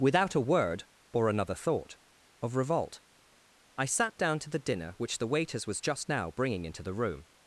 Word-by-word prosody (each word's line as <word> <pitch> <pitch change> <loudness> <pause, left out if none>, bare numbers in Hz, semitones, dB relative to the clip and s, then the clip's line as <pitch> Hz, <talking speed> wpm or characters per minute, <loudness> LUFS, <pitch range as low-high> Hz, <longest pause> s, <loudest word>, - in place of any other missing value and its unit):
Without 180 +8 +6
a 150 - +4
word, 125 - +3 0.3
or 115 -2 +4
another 105 -2 +1
thought, - - -2 0.4
of 120 +2 -3
revolt 140 +6 0 0.7
I 135 - +1
sat 225 - +3
down 155 -4 +2
to 150 - -9
the 160 - 0
dinner 90 - -3
which 120 +2 -2
the 115 - -1
waiters 150 -6 0
was 105 - -2
just - - -1
now 80 - 0
bringing 120 -5 -1
into 80 0 -9
the 95 -2 -5
room. 95 -10 -2
120 Hz, 195 wpm, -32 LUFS, 105-155 Hz, 0.7 s, Without